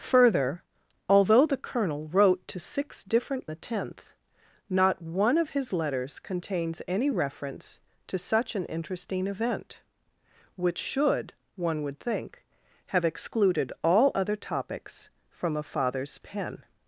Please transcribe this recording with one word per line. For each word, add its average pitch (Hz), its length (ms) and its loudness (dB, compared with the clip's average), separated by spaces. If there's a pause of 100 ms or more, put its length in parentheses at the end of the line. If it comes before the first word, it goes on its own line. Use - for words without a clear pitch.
Further, 175 600 4 (440)
although 202 380 6
the 277 160 -2
Colonel 156 460 -4
wrote 185 400 4
to - 120 -8
six - 440 -6
different 247 440 -2
the 156 80 -6
tenth - 580 -6 (560)
not 185 320 2
one 190 340 0
of 330 140 0
his 262 240 -2
letters 143 460 -2
contains 180 680 -4
any 220 220 0
reference 151 720 -4 (280)
to 185 100 -4
such 226 360 0
an 185 120 -2
interesting 185 600 -4
event, 202 540 -4 (760)
which 175 220 0
should, 190 540 0 (240)
one 160 280 -2
would 143 160 -6
think, 156 440 -6 (440)
have 170 180 2
excluded 165 680 2 (100)
all 202 320 6
other 190 220 0
topics - 720 -8 (220)
from 160 260 -2
a 151 80 -2
father's 135 540 -2
pen. 165 440 -8 (260)